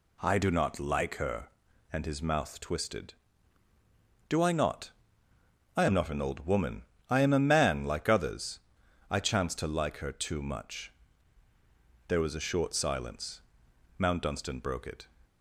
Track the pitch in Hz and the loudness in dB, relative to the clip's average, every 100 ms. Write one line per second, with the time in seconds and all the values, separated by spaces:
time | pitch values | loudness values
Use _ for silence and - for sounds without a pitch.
0 | _ _ 87 98 95 85 71 - 73 71 | _ _ 2 4 4 4 2 -2 0 0
1 | - - 69 57 - _ _ _ _ 82 | 0 -2 -4 -4 -10 _ _ _ _ -6
2 | 76 73 80 76 67 - - 85 - 53 | -4 -4 -2 -2 -2 -12 -6 -6 -4 -10
3 | - - _ _ _ _ _ _ _ _ | -12 -20 _ _ _ _ _ _ _ _
4 | _ _ _ 156 175 165 110 - - _ | _ _ _ 4 4 4 2 0 -14 _
5 | _ _ _ _ _ _ _ - 180 95 | _ _ _ _ _ _ _ 0 4 4
6 | 78 71 67 67 73 101 69 55 - _ | 2 -2 -2 -4 0 0 0 -6 -16 _
7 | _ 127 139 139 139 156 120 71 69 76 | _ 2 4 4 6 6 4 2 0 0
8 | - 110 71 52 - - _ _ _ _ | 4 4 2 -6 -10 -12 _ _ _ _
9 | _ 101 - 104 87 - 80 78 76 - | _ -2 0 0 0 -2 -4 -2 -2 -4
10 | 71 - - 78 69 60 - - - _ | -10 -8 -6 -4 -4 -6 -10 -14 -14 _
11 | _ _ _ _ _ _ _ _ _ _ | _ _ _ _ _ _ _ _ _ _
12 | - 87 80 78 - 87 80 - 78 67 | -2 0 0 -2 -2 -2 0 -2 -2 -2
13 | 58 50 - - _ _ - _ _ - | -6 -10 -12 -12 _ _ -20 _ _ -2
14 | 90 87 78 71 - 65 67 65 65 - | 0 2 -2 -4 -8 -6 -6 -6 -8 -14
15 | - _ - _ | -20 _ -20 _